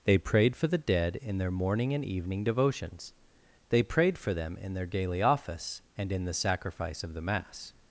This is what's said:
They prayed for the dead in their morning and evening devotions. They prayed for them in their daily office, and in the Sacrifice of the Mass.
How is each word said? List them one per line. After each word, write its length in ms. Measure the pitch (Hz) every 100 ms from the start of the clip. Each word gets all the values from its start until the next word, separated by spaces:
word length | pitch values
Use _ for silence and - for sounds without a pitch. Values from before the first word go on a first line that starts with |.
They 120 | - 98
prayed 380 | - 107 117
for 120 | 123 156
the 100 | 170
dead 420 | 147 90 85 87
in 160 | 135 95
their 140 | 92
morning 420 | 92 92 107 127
and 100 | 143
evening 400 | 113 95 87 95
devotions. 680 | 107 113 139 - - 85 - _ _ _ _ _ _
They 140 | 117
prayed 340 | 117 - 180 180
for 160 | -
them 240 | 85 80 85
in 120 | 98
their 120 | 95
daily 360 | 90 95 92 90
office, 600 | 113 143 - 82 - - _ -
and 140 | 98
in 140 | 95
the 80 | 90
Sacrifice 720 | 87 101 92 95 - 82 80
of 100 | 85
the 80 | 80
Mass. 520 | 85 104 - - - - _